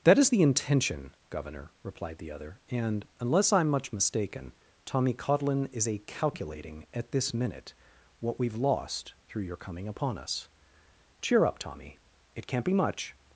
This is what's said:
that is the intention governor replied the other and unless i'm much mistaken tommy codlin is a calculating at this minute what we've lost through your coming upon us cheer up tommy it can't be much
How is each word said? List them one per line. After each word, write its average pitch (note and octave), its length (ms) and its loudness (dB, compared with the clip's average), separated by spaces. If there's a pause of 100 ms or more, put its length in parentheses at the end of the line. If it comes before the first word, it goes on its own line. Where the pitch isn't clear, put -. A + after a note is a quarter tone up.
that F3+ 140 10
is C#4 140 6
the G#3+ 100 6
intention C3 720 4 (140)
governor D2 420 -8 (120)
replied F2+ 340 -8
the D#2+ 140 -10
other D2+ 280 -12 (100)
and A2+ 360 -2 (140)
unless D3+ 340 2
i'm D#3+ 160 4
much C#3+ 240 0
mistaken G2+ 600 -4 (300)
tommy B2+ 300 0
codlin C#3 580 0
is A#2 160 -2
a G#2+ 120 -2
calculating D#2 920 -6
at A#2+ 200 -6
this C3 240 0
minute A2+ 400 -4 (440)
what A#2 200 -4
we've A#2 160 0
lost A2+ 580 -2 (140)
through G#2+ 160 -4
your F2 140 -6
coming F#2 300 -8
upon G#2+ 300 -4
us - 320 -10 (720)
cheer A3+ 240 4
up - 140 0
tommy C#2+ 400 -12 (340)
it - 140 -10
can't B2 180 -2
be F#3 80 2
much - 420 0 (200)